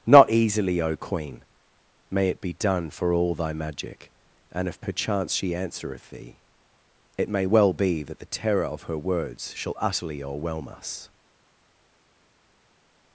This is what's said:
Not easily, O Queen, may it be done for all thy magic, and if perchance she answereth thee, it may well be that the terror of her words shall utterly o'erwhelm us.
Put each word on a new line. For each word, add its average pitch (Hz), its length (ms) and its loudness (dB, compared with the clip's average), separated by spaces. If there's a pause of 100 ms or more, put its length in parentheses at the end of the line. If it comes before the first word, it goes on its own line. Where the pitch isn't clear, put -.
Not 135 260 10
easily, 104 500 2
O 80 140 0
Queen, 73 500 -8 (640)
may 95 200 2
it 87 120 -4
be 87 120 -4
done 90 360 0
for 87 240 -2
all 87 220 2
thy 78 180 -2
magic, - 580 -10 (400)
and 92 160 -2
if 85 140 -8
perchance 98 500 -4
she 90 220 -2
answereth 82 560 -8
thee, 58 320 -16 (800)
it - 100 0
may 98 180 0
well 98 300 6
be 85 300 0
that 78 160 -12
the - 80 -16
terror 101 380 -2
of 73 180 -8
her 82 140 -4
words 78 580 -4
shall - 240 -6
utterly 85 420 -4
o'erwhelm 73 460 -6
us. - 440 -14 (2000)